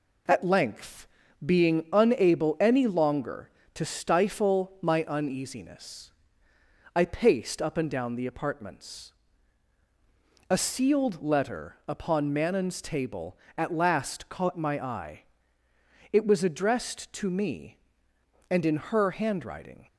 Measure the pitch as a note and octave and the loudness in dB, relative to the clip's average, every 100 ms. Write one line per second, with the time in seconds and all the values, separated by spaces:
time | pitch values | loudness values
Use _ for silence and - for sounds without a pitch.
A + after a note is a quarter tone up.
0 | _ _ - - F3+ F#3+ B2+ G2 - - | _ _ 0 2 4 2 2 -4 -18 -20
1 | - _ _ _ C#3+ F3+ E3+ D#3+ D#3 G3+ | -20 _ _ _ 2 4 4 2 2 4
2 | A3+ A#3+ F3+ E3+ D#3 D3+ G#3 C4 B3 F3 | 4 6 4 4 2 2 4 4 2 2
3 | D3+ D3 G#2+ - - _ _ - D#3+ - | 2 2 -4 -12 -14 _ _ -8 -8 -6
4 | - E3+ G3+ - G3+ F#3+ F#3 - E3 D#3+ | 2 2 2 2 2 2 0 -4 0 0
5 | - D3 D3 C3 C3 A2+ E2+ - - - | 0 -4 -4 -6 -10 -12 -16 -18 -18 -18
6 | - _ _ _ _ _ _ _ - F3 | -20 _ _ _ _ _ _ _ -4 0
7 | F3 - A#3 C3 - - D#3 E3+ D#3 C3 | 0 4 4 4 -2 -4 -4 -2 -2 -2
8 | A#2+ A#2+ B2 - D3 - G2+ C2+ - - | -4 -4 -6 -4 -6 -6 -12 -16 -18 -18
9 | - _ _ _ _ _ _ _ _ _ | -18 _ _ _ _ _ _ _ _ _
10 | _ _ _ _ _ F#3 - - C4 C#4+ | _ _ _ _ _ 0 0 0 2 2
11 | C4 D#3+ D3 D3 B2+ E2+ D2+ - - D3 | 2 -2 0 2 0 -6 -12 -14 -10 -8
12 | - D#3 D3 C#3+ D#3+ G3 F#3 - - D3+ | 0 0 2 0 0 0 -4 -6 -6 -4
13 | B2+ G2 E2 - - - - D#3+ F3 D#3 | -4 -6 -10 -12 -14 -6 -4 0 2 2
14 | A2+ - - - F3+ F3+ D3+ C#3+ C3 A2 | -2 -12 -14 -4 -4 -2 -4 -4 -6 -8
15 | D#2 D2+ _ _ _ _ _ _ _ _ | -10 -14 _ _ _ _ _ _ _ _
16 | - G#3+ G#3+ G3 F3+ C#3+ G3 A#3+ - - | 0 2 4 2 2 0 0 0 -2 -12
17 | - - G3 F3+ G3+ F2+ C#2 _ _ _ | -14 -6 -4 -2 -4 -6 -12 _ _ _
18 | _ _ _ _ _ F3+ D#3+ D3+ - A3 | _ _ _ _ _ 0 2 0 0 0
19 | G3 E3+ A3 F#3+ A#2+ D2+ C2 - - | 0 0 -2 -2 -6 -12 -14 -20 -20